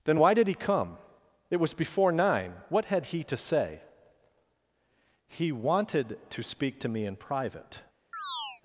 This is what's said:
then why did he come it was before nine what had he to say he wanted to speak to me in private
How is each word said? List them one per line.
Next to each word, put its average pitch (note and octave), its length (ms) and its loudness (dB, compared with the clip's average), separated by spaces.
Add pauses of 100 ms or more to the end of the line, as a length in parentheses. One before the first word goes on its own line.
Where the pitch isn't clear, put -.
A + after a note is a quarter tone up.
then D#3 140 4
why F3 160 8
did A3 140 6
he F#3+ 60 0
come G2 440 0 (520)
it F3 100 0
was D#3+ 140 2
before F3+ 380 2
nine C#3+ 420 2 (160)
what G#3 160 2
had F3+ 220 0
he E3+ 160 -4
to - 120 -4
say G2+ 460 -2 (1500)
he E3 240 -2
wanted C#3 680 -2 (120)
to - 120 -10
speak - 380 -4
to - 80 -4
me A2 160 -2
in G2+ 140 -6
private - 640 -8 (800)